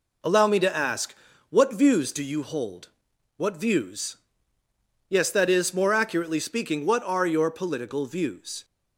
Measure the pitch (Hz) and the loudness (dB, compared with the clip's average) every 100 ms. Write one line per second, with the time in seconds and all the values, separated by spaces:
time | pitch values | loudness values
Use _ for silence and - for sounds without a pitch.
0 | _ _ 156 208 214 202 185 156 139 113 | _ _ 2 4 4 4 2 0 -2 -2
1 | - - _ _ _ 175 277 196 285 214 | -6 -12 _ _ _ 2 2 4 4 4
2 | 127 - 139 151 131 156 113 90 - _ | 0 -6 -6 -6 -6 -6 -6 -10 -20 _
3 | _ _ _ _ 185 165 226 185 95 104 | _ _ _ _ -4 -2 0 0 0 -10
4 | - - _ _ _ _ _ _ _ _ | -12 -12 _ _ _ _ _ _ _ _
5 | _ 190 160 202 180 180 175 185 196 220 | _ 0 2 2 4 2 2 0 2 2
6 | 220 170 165 160 - 233 202 151 147 240 | 0 -2 -2 -4 -4 -6 -4 -2 0 0
7 | 180 185 180 156 160 160 180 135 120 139 | 0 -2 0 2 0 -2 -6 -6 -6 -6
8 | 135 175 143 90 - - _ _ _ | -6 -4 -4 -4 -14 -14 _ _ _